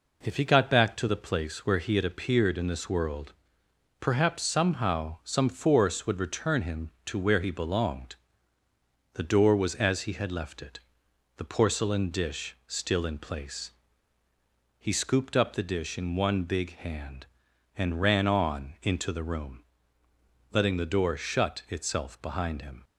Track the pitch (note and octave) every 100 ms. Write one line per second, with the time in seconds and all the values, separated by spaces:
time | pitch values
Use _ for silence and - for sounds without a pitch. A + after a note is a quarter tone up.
0 | _ _ - - C#3+ C#3 B2+ B2 A2 -
1 | A2+ G2+ - F2 D#2 - - F#2 F2 G2+
2 | F2 - - B2 G2+ E2+ F2 E2+ - F2
3 | D#2+ D2 D2 - _ _ _ _ _ _
4 | - B2+ E3 - - D#3 F3 C3+ G#2+ E2
5 | D#2 E2 - - C3 - D#3+ C#3+ F#2+ -
6 | - F#2+ F2+ - D#3+ D3 E2 D#2+ D#2+ _
7 | - G#2 F#2+ G2+ F#2+ E2+ E2 G2+ G#2+ C2
8 | C2 - _ _ _ _ _ _ _ _
9 | _ - D#2+ G#2 G#2 G#2 F#2 - G2+ F#2
10 | - F2 G2 F2 D#2+ - D2 - _ _
11 | _ _ _ - - - G#2+ - G#2 G2+
12 | F#2+ F2 D#2+ - - - _ - - F#2
13 | E2+ D2+ - D#2+ C2+ - - _ _ _
14 | _ _ _ _ _ _ _ _ - G2
15 | - C3 C3+ C3 A#2 - F#2 F2+ D#2+ -
16 | F2+ F2 G2 G2 E2+ F#2+ F2 - E2+ D2+
17 | C#2+ C2+ - _ _ _ _ - F2+ E2
18 | G2+ G2+ G2+ G2+ E2 C#2+ C2+ - G#2+ F2
19 | - E2 E2 D#2+ C#2 C2 _ _ _ _
20 | _ _ _ _ _ G#2+ G2+ F2+ D#2+ G2
21 | F2+ D2+ - - F2 - - F2 - E2+
22 | D2 - - F#2+ E2+ D2+ C#2+ B1 B1